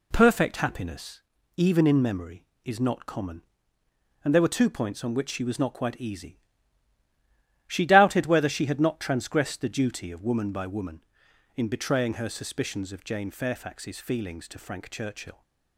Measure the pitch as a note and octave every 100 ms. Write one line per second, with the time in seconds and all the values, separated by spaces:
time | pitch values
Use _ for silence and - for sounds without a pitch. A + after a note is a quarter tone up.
0 | _ - A#3 - E3 - C3 - F2 D2
1 | - - _ _ _ - F3+ E3+ D#3 C#3+
2 | A#2+ G2 E2 F2+ _ _ - A2 B2+ A#2
3 | - - F#2+ E2 _ _ _ _ _ _
4 | _ _ C#3+ E3 E3 - A#3+ - A2 G2+
5 | B2 A#2 C3+ - B2 A#2 C3 - B2 -
6 | A#2+ F#2 E2 - _ _ _ _ _ _
7 | _ _ _ _ _ _ _ - E3+ G3
8 | G3+ F#3+ D3+ E3 D3 - C#3+ C#3 D#3 -
9 | - B2+ - D#3 C3+ - A#2+ A2+ B2+ -
10 | F2 E2+ G#2+ A#2 G#2 G2 F#2 G#2 F2+ D#2+
11 | _ _ _ _ _ - A2+ B2+ - C3+
12 | A#2+ G#2+ A2+ - - - B2+ G2+ F#2+ G2
13 | - A2 F#2+ - B2+ A#2+ - - - -
14 | - B2 F#2+ E2 - - - F#2+ - -
15 | G#2+ - - - _ _ _